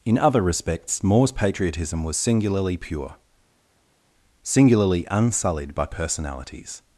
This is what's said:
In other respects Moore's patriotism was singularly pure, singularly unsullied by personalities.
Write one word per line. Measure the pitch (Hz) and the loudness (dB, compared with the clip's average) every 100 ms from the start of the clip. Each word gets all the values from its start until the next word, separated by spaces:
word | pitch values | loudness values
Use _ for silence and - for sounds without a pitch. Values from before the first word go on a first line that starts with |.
In | - 123 | 2 4
other | 147 127 | 4 4
respects | 90 85 - 82 - - | 2 0 -4 -6 -6 -2
Moore's | 98 110 131 | 2 4 2
patriotism | - 104 92 90 78 80 82 | 0 -2 0 -4 -4 -6 -4
was | 80 | -4
singularly | 78 - 113 104 98 95 | -4 -2 0 0 -2 -2
pure, | 90 - 76 67 - _ _ _ _ _ _ _ _ _ _ _ _ | -6 -8 -10 -10 -14 _ _ _ _ _ _ _ _ _ _ _ _
singularly | - 135 135 110 98 90 - | -2 4 6 6 4 0 0
unsullied | 101 117 - 98 80 71 | 0 0 0 -2 -4 -6
by | 73 71 | -6 -6
personalities. | - 82 - 76 67 - - - - _ | -4 -4 -4 -6 -10 -14 -16 -18 -20 _